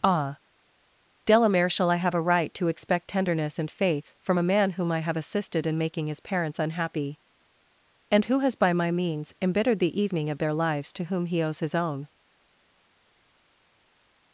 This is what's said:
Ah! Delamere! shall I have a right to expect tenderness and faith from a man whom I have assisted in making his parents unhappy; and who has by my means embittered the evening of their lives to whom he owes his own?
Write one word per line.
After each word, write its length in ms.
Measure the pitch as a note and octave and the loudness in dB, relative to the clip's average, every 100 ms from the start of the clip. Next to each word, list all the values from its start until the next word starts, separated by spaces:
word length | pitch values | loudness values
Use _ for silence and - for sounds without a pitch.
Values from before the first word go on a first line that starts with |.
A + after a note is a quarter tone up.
Ah! 340 | G3 F3 C#3 C#3+ _ _ _ _ _ _ _ _ | 2 2 -2 -8 _ _ _ _ _ _ _ _
Delamere! 440 | - A3 A3 F#3 F3 | 4 6 6 4 2
shall 200 | - F3 | 2 2
I 60 | |
have 180 | F3 F3+ | 2 2
a 80 | E3+ | 0
right 320 | E3 F3 D#3 | 2 2 0
to 120 | - E3+ | -2 -2
expect 400 | E3 - F3 - | -2 -2 -2 0
tenderness 500 | G3+ F#3 E3 D3+ - | -2 0 0 -2 -4
and 120 | D#3 | -6
faith 420 | - F#3+ D3 - _ | -2 0 0 -6 _
from 200 | - F3+ | -2 0
a 60 | |
man 280 | F3 G3+ G3 | 2 2 2
whom 200 | F3 E3+ | 0 -2
I 80 | E3 | -2
have 160 | D#3+ D#3+ | -2 -4
assisted 500 | D3+ G#3 - E3 D#3 | -2 -4 -2 -2 -2
in 120 | D#3+ | -2
making 300 | D#3+ - D3+ | -2 -4 -6
his 120 | D3+ | -6
parents 400 | - F#3 D#3+ - | -4 -2 -2 -2
unhappy; 600 | D#3+ E3 E3 D#3 C#3+ D3 _ _ _ _ _ _ _ _ _ | -4 -2 -4 -4 -4 -8 _ _ _ _ _ _ _ _ _
and 140 | G#3 G#3 | 0 2
who 140 | C4+ | 2
has 160 | C4+ - | 0 2
by 180 | F#3 | 2
my 180 | F3 E3+ | 2 0
means 420 | F3 F3+ D3+ D3+ - | 0 -2 -4 -8 -4
embittered 380 | F#3 F3+ A#3 G3+ | 0 2 0 2
the 200 | F3+ F#3+ | 0 0
evening 300 | G#3 E3+ D3+ | -2 -2 -2
of 80 | D3 | -2
their 160 | D#3 | -2
lives 380 | D3+ E3 D3 C#3+ | 0 0 -2 -6
to 120 | - E3 | -8 -4
whom 200 | F#3 F3 | -2 -2
he 160 | E3+ | 0
owes 180 | D#3 D#3 | -2 -2
his 140 | D#3 | -2
own? 360 | E3+ E3+ C#3 D3 _ _ _ _ _ _ _ _ _ _ _ _ _ _ _ _ _ _ _ _ _ _ | -2 -2 -6 -10 _ _ _ _ _ _ _ _ _ _ _ _ _ _ _ _ _ _ _ _ _ _